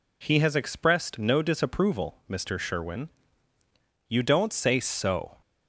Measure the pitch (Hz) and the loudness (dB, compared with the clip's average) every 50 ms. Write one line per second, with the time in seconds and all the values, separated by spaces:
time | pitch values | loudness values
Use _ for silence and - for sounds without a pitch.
0 | _ _ _ _ - - 151 151 151 160 143 147 117 - - - - 160 170 170 | _ _ _ _ 0 2 4 4 4 4 2 0 -2 -2 -12 2 4 4 4 4
1 | - - - - 107 110 127 151 160 165 160 - - 127 - - 185 208 160 101 | 0 -8 -8 -2 0 2 2 2 2 0 0 0 -2 -2 0 0 0 0 0 -2
2 | 82 76 - _ _ - 98 90 - - 95 87 - - 92 85 82 85 85 107 | -6 -8 -8 _ _ -8 -8 -8 -4 -4 -4 -4 -4 -4 -4 -4 -4 -6 -6 -8
3 | 147 160 _ _ _ _ _ _ _ _ _ _ _ _ _ _ _ _ _ _ | -8 -10 _ _ _ _ _ _ _ _ _ _ _ _ _ _ _ _ _ _
4 | _ _ 113 120 120 120 143 170 208 220 - - - 123 123 131 - - - - | _ _ -2 0 4 4 4 4 2 0 -4 0 0 2 2 2 -2 -4 -6 -2
5 | - 95 92 85 50 - - _ _ _ _ _ _ | 0 0 0 0 -4 -8 -16 _ _ _ _ _ _